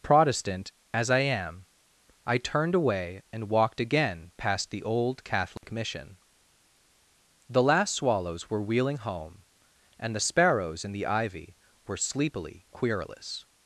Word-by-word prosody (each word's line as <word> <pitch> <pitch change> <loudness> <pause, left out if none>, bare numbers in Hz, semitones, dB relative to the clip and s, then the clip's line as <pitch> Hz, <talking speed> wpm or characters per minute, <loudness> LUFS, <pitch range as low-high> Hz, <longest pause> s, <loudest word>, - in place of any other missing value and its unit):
Protestant 125 -11 +4 0.2
as 115 +2 +2
I 130 - +7
am, 95 - -1 0.6
I 120 +1 +2
turned 150 +7 0
away 95 - +1
and 110 -2 -8
walked 110 +3 +3
again 115 - +1
past 100 +1 -1
the 105 - -7
old 120 +4 -1
Catholic - - -3
Mission. 110 -3 -7 1.3
The 125 - +5
last 160 +10 +5
swallows 90 -10 -1
were 110 -1 -1
wheeling 125 +7 +1
home, 95 - -9 0.6
and 115 -1 -4
the 105 - +1
sparrows 170 - +4
in 100 - -8
the 100 0 -5
ivy 110 -1 -2 0.3
were - - -5
sleepily 145 +2 -2
querulous. - - -4
110 Hz, 130 wpm, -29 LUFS, 100-130 Hz, 1.3 s, I